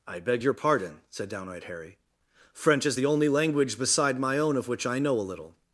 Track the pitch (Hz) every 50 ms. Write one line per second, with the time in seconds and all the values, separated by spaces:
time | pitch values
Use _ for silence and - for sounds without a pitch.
0 | _ - 92 87 87 117 123 120 110 139 123 - - 151 151 117 95 85 78 78
1 | _ _ - - 104 98 107 98 95 92 90 87 - - 90 85 80 80 - _
2 | _ _ _ _ _ _ _ _ - _ _ - - 160 151 135 - 147 120 127
3 | 131 143 151 151 151 147 139 147 156 160 147 143 139 127 110 107 131 123 - -
4 | 147 139 131 131 135 131 135 143 151 156 143 127 113 123 120 113 - 127 120 135
5 | 143 143 131 113 98 95 92 82 80 82 85 _ _ _